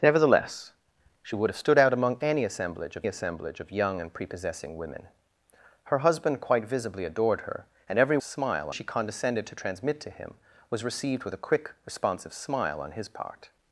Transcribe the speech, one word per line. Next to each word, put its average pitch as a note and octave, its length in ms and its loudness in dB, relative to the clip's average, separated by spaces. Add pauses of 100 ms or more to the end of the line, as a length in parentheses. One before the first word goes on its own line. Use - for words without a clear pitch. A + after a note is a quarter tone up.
Nevertheless, D3+ 680 6 (500)
she - 140 -8
would G#2 160 0
have - 60 -10
stood D3 200 6
out C3+ 160 8
among B2 280 2
any D3+ 220 0
assemblage F2 520 -6
of F2+ 120 -6
assemblage E2+ 540 -6
of - 120 -10
young G2 300 0
and E2 120 -10
prepossessing E2+ 640 -8
women. D#2+ 260 -8 (840)
Her C#3 140 2
husband D3+ 420 2
quite A#2 240 2
visibly G#2+ 400 -2
adored G#2 360 2
her, - 260 -10 (200)
and G2 120 2
every C#3 220 6
smile F2+ 540 -4
she - 80 -10
condescended A2+ 640 -2
to - 80 -16
transmit G#2+ 460 -4
to - 100 -12
him - 240 -14 (340)
was A2+ 160 -4
received C3 380 -4
with F2+ 100 -6
a - 120 -10
quick, D3+ 260 0 (160)
responsive - 460 -4
smile F2 480 -4
on C#2+ 100 -8
his G#2+ 180 -8
part. - 400 -12 (220)